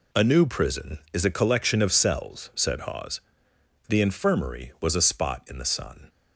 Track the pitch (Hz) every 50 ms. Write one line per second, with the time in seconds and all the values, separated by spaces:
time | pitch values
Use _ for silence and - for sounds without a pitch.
0 | _ _ _ 104 110 117 143 170 170 127 - - 76 67 67 - - - 76 -
1 | - _ - 95 95 98 80 - 101 113 123 117 - - - 110 104 95 - -
2 | - 104 76 64 50 50 - - - - _ - - - 64 - - - - -
3 | - - - - _ _ _ _ _ _ _ _ _ _ _ _ _ - 110 107
4 | 101 98 95 - - 196 190 101 71 62 60 62 64 64 - _ - 82 78 90
5 | - - - - 80 69 64 64 _ - - 64 60 - - - 50 - - -
6 | - - _ _ _ _ _